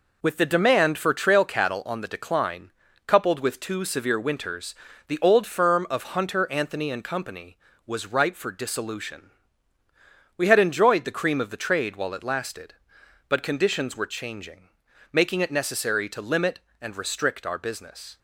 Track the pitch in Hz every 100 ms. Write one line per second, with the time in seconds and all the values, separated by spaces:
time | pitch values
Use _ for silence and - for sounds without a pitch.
0 | _ _ 160 - 160 170 220 240 160 151
1 | 160 - - 196 190 120 95 95 - 113
2 | 107 - - 160 98 87 - _ _ _
3 | - 202 180 151 131 - - 190 185 143
4 | 120 113 123 147 92 87 - - - -
5 | - 151 175 226 220 - 175 175 175 123
6 | - 180 190 190 185 143 147 151 151 120
7 | - 175 180 92 87 _ _ _ - 113
8 | 101 123 147 - 120 92 123 - 113 107
9 | - - - _ _ _ _ _ _ _
10 | - _ _ - 180 214 185 139 226 196
11 | - - 165 143 110 107 - 175 110 98
12 | 95 92 117 131 - - 85 _ _ -
13 | - _ _ 135 - 139 196 - 131 107
14 | 104 - 120 110 90 82 92 _ _ _
15 | _ 151 175 185 175 143 135 123 120 107
16 | 104 - 107 165 180 - _ _ 113 98
17 | 95 - 143 - 87 87 113 110 87 -
18 | - -